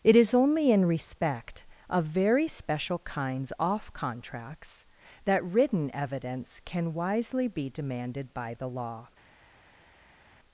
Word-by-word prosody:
It 225 - +9
is 235 -1 +8
only 280 +2 +6
in 200 -4 +6
respect 160 -6 -2 0.2
of 180 -2 +1
very 205 - +3
special 165 - -2
kinds 135 -5 -5
off 200 +6 -1
contracts 120 +4 -9 0.4
that 195 -3 +3
written 180 - +2
evidence 130 -3 -6
can 170 -2 -3
wisely 225 +9 0
be 155 - -5
demanded 130 -1 -6
by 120 -2 -7
the 130 +2 -7
law. 120 -2 -8
160 Hz, 120 wpm, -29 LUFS, 130-205 Hz, 0.4 s, It